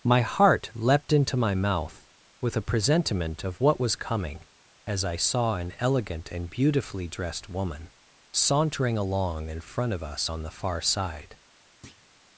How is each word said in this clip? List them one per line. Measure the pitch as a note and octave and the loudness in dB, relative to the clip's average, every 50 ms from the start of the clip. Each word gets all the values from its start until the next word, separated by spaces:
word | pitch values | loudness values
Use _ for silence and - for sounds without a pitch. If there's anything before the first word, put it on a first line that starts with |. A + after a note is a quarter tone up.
| _ | _
My | A#2+ A#2+ B2 | 4 4 4
heart | A#2 - - - G3+ F#3+ B2 - - - - | 4 0 4 6 8 8 8 4 0 -8 -8
leapt | A2 A2 A#2+ C#3 D3 - - D3+ | 0 4 4 4 4 4 4 4
into | D3 C3+ - - | 4 4 4 2
my | B2+ A#2+ G#2 G2 | 2 2 2 2
mouth | F#2+ G2 G2+ F#2+ E2+ D2+ - - - - _ _ _ _ _ _ _ | 2 2 2 2 0 -2 -4 -8 -14 -20 _ _ _ _ _ _ _
with | - A#2+ - | -4 -2 -2
a | A2+ | -2
presentiment | - - - A2+ G#2 B2+ D3+ F3 E3 - G#2+ F2+ E2 D#2+ D#2+ - - | -2 0 0 2 4 4 4 4 2 2 0 0 0 -2 -4 -4 -6
of | F#2+ F2+ - | -6 -2 2
what | B2+ D3 D3+ - | 4 2 4 4
was | B2+ A2+ - | 0 -2 -2
coming | - - - A#2 G#2+ F2+ D2+ D2 D#2+ - _ _ _ _ _ _ _ _ | -4 -2 -2 -2 -2 -2 -4 -6 -10 -14 _ _ _ _ _ _ _ _
as | A2 G#2 G2 G2 | -4 -4 -2 -2
I | F2+ E2+ | -2 -2
saw | F#2 - - - B2 A#2 A2+ G#2+ | 0 0 0 0 2 0 0 0
an | F2+ F2 F2+ - - | -2 -4 -6 -4 -2
elegant | A#2+ C3 C3+ C3 G#2+ - F2 E2+ F2 - | 0 2 2 0 0 -2 -6 -8 -6 -6
and | F#2 F2 F2 F2 | -6 -6 -6 -6
beautifully | - A#2+ C3 D3+ C#3+ C#3 - - - F#2+ F2+ | -2 2 2 2 2 2 -2 -2 -6 -6 -6
dressed | E2 - - F2+ E2+ - - - - | -6 -4 -4 -4 -4 -4 -8 -10 -6
woman | E2+ F#2 G2 F2+ D2+ D2+ E2 - _ _ _ _ _ _ _ _ - | -4 -4 -2 -2 -4 -8 -10 -16 _ _ _ _ _ _ _ _ -2
sauntering | - - - C#3+ C#3+ D#3+ D#3 - - C3 A#2+ A#2 | 0 0 2 2 2 2 0 0 -2 -2 0 0
along | G#2+ G2+ F#2+ F#2+ G2 F#2+ F2+ D#2+ D#2 D#2 D#2+ | 0 0 0 0 0 0 0 -2 -4 -6 -6
in | D#2+ D#2+ | -8 -8
front | - - - - B2 A#2+ G2+ | -10 -6 -4 -2 -2 -2 -2
of | E2+ | -4
us | E2 D2 D2+ - - - | -6 -8 -6 -6 -4 -4
on | D#2+ D#2+ | -4 -4
the | D#2 E2+ - | -6 -8 -8
far | - - F#2+ F2 E2 | -6 -4 -4 -4 -2
side. | - - - G2+ F#2+ F2 D#2+ D2+ - - - - _ _ _ _ _ _ _ _ - - - _ _ _ _ _ _ _ _ | -2 -2 -2 0 -2 -4 -6 -10 -14 -18 -20 -20 _ _ _ _ _ _ _ _ -20 -20 -20 _ _ _ _ _ _ _ _